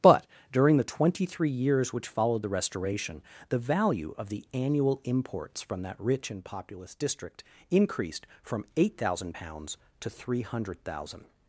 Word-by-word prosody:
But, - - +11 0.3
during 140 +4 +8
the 130 - +5
twenty 175 - +2
three 170 -3 0
years 130 -1 +2
which 120 -2 -4
followed 110 0 +1
the 105 - -3
Restoration, 95 -3 -2 0.3
the 125 - +2
value 150 - +1
of 105 - -7
the 105 -1 -7
annual 135 +1 +2
imports 130 0 -3
from 95 -1 -6
that 95 0 -8
rich 130 +5 0
and 95 -4 -9
populous - - -12
district - - -4 0.3
increased 180 - +2 0.2
from - - -5
eight 180 +4 +4
thousand 90 - -2
pounds 75 -3 -9 0.2
to - - -5
three 125 0 -3
hundred 110 -4 -6
thousand. - - -9
125 Hz, 160 wpm, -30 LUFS, 95-140 Hz, 0.3 s, But